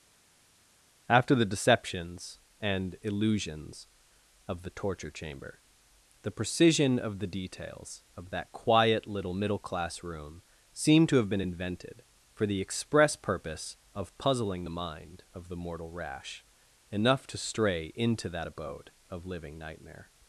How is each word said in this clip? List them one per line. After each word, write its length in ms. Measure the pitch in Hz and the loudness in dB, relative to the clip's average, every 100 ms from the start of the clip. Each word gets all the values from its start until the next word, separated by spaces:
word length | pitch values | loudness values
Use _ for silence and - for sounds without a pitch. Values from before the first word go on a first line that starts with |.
| _ _ _ _ _ _ _ _ _ _ - | _ _ _ _ _ _ _ _ _ _ 6
After 280 | 120 - 135 | 6 8 4
the 100 | 104 | 4
deceptions 920 | 101 - 117 - 92 85 87 - - _ _ | 2 4 4 4 -8 -8 -12 -14 -18 _ _
and 360 | 107 95 92 - | -2 0 -2 -4
illusions 840 | 107 101 110 107 82 78 76 - - _ _ _ _ _ - | -4 2 2 2 -2 -8 -12 -16 -20 _ _ _ _ _ -8
of 160 | 90 | -8
the 80 | 90 | -8
torture 400 | - 101 87 78 | -4 -4 -4 -8
chamber, 480 | - 78 69 - - _ _ _ _ _ _ | -10 -10 -10 -14 -18 _ _ _ _ _ _
the 80 | 202 | -10
precision 680 | - 113 - 170 151 139 123 | -4 -4 6 6 6 4 2
of 220 | 110 98 | 0 -4
the 80 | 98 | -6
details 760 | 92 92 - 80 - - - _ - | -6 -8 -10 -12 -12 -16 -18 _ -18
of 140 | 90 | -8
that 200 | 90 - | -8 -8
quiet 540 | - - 113 113 110 - | -6 4 6 6 4 0
little 280 | 101 92 | -6 -4
middle 260 | 92 104 101 | -2 -2 -2
class 420 | - 90 85 - | -4 -4 -4 -6
room 400 | 85 80 73 85 _ _ _ | -10 -10 -12 -16 _ _ _
seemed 340 | - - 156 160 | -2 6 8 8
to 80 | 135 | 6
have 120 | 101 | 4
been 120 | 98 | 0
invented 640 | 92 85 90 90 - - _ _ _ | -2 -4 -6 -6 -10 -18 _ _ _
for 120 | - 104 | -2 0
the 160 | 98 | 0
express 560 | 95 - - 147 151 - | -2 -6 2 4 4 2
purpose 580 | - 90 82 78 - - _ | -4 -4 -4 -10 -12 -16 _
of 220 | 104 95 - | -10 -10 -2
puzzling 460 | 139 127 104 90 | 0 0 -2 -4
the 80 | 87 | -6
mind 540 | 85 87 78 82 90 _ | -6 -6 -10 -16 -20 _
of 140 | 92 85 | -16 -10
the 80 | 87 | -8
mortal 340 | 85 85 82 | -8 -8 -10
rash 540 | 85 78 67 - - _ _ _ _ _ | -10 -10 -10 -12 -16 _ _ _ _ _
enough 340 | 104 113 135 - | 0 2 2 -2
to 120 | - | -10
stray 540 | - - 104 87 80 - | -8 0 0 0 -6 -2
into 340 | 117 113 95 | 0 0 -2
that 180 | 85 80 | -6 -8
abode 440 | - 76 71 - _ _ | -8 -10 -10 -16 _ _
of 160 | 90 90 | -12 -8
living 320 | 87 76 78 | -10 -10 -12
nightmare. 520 | 80 78 78 76 - _ | -14 -14 -16 -18 -20 _